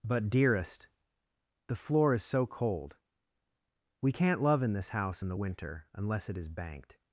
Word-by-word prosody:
"But, 115 -2 0
dearest, 120 -6 +3 0.8
the 120 - -3
floor 150 +1 +4
is 115 -5 0
so 130 -2 +2
cold. 110 -7 -4 1.0
We 135 - +3
can't 180 +6 +2
love 145 -2 +4
in 110 -4 +1
this 100 -2 -3
house 95 -4 -3
in 95 - -5
the 90 - -5
winter 90 -4 -7
unless 105 +1 -3
it 100 - -6
is 85 -3 -8
banked. 80 -4 -12
105 Hz, 170 wpm, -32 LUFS, 95-130 Hz, 1.0 s, floor